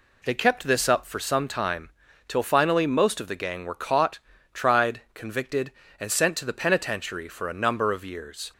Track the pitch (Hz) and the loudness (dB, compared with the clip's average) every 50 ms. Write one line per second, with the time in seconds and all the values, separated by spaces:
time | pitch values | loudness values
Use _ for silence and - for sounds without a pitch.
0 | _ _ _ _ - 120 127 - - 247 247 - - 135 131 123 - - 123 - | _ _ _ _ -4 -4 -2 4 2 2 2 2 2 2 2 2 4 2 2 2
1 | - - - 107 - - 139 135 143 135 - 123 107 90 87 82 82 - _ _ | 2 -8 -8 -6 -2 0 0 0 0 -2 -4 -2 -2 -2 -2 -4 -8 -16 _ _
2 | _ _ - _ _ - - 127 117 - 147 139 147 165 170 165 165 147 127 143 | _ _ -20 _ _ -2 -2 -2 0 4 4 4 4 4 4 2 2 2 4 4
3 | 196 214 - - 117 95 98 87 98 90 90 90 87 87 87 _ - - 135 139 | 2 2 2 -4 -6 -8 -6 -6 -4 -6 -6 -6 -6 -8 -8 _ -2 2 2 4
4 | 156 - - - _ _ - _ _ _ _ - - 127 120 120 120 117 117 117 | 4 2 -2 -10 _ _ -20 _ _ _ _ 0 2 4 4 4 4 2 -2 -8
5 | _ _ _ - - 110 107 127 131 _ - 135 131 131 _ - - - - _ | _ _ _ -12 -12 -6 -6 -6 -4 _ -2 -2 -2 -4 _ -20 -20 -20 -12 _
6 | 104 104 - - 160 175 165 - 143 123 - - - 170 185 170 - - 110 98 | -6 -4 0 2 2 2 0 -2 -6 -6 -6 -2 2 2 2 2 0 -4 -6 -4
7 | - - 95 87 82 82 - - 95 87 85 92 113 117 120 110 113 107 101 92 | -6 -8 -8 -8 -10 -10 -8 -6 -6 -6 -4 0 0 0 2 2 0 0 0 -2
8 | 95 95 87 85 78 73 - - - - _ | -6 -10 -10 -10 -12 -12 -12 -12 -12 -12 _